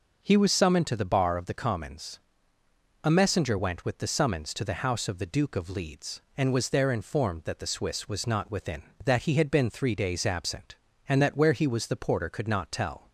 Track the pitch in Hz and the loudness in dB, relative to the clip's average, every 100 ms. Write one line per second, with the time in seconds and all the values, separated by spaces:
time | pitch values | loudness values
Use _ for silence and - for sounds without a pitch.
0 | _ _ - 202 202 - 185 180 156 107 | _ _ 4 6 6 4 4 4 2 -2
1 | 92 104 90 87 87 - 127 98 73 76 | 2 2 4 0 -4 -4 -2 -2 -4 -12
2 | - - _ _ _ _ _ _ _ _ | -14 -16 _ _ _ _ _ _ _ _
3 | 156 170 190 185 127 98 95 87 - - | 4 4 4 2 0 0 -2 -2 -6 -6
4 | 107 - 139 82 78 - 104 90 131 117 | -6 0 0 0 -6 -8 -6 -4 -2 -2
5 | - 90 95 139 143 - 87 98 80 - | -4 -6 -4 -2 -2 -4 -6 -6 -8 -10
6 | - - _ - 135 127 - 143 135 117 | -14 -14 _ -2 0 0 0 2 2 0
7 | - 151 113 82 - 90 82 - 95 - | -2 0 0 -2 -6 -6 -6 -4 -4 -4
8 | - 101 117 110 - 98 - 80 - _ | -6 -4 0 -2 -2 -6 -6 -10 -12 _
9 | - 120 - 147 147 156 117 - 131 104 | 0 2 2 2 2 2 2 0 -2 0
10 | 95 87 110 87 - - - - _ _ | -2 0 -2 -2 -6 -10 -14 -20 _ _
11 | - 139 143 143 156 - 151 117 - - | 0 2 2 4 2 4 0 0 -2 -4
12 | - 104 85 - 110 101 - - 92 - | -2 -2 -2 -4 -2 -2 -2 -4 -4 -6
13 | _ | _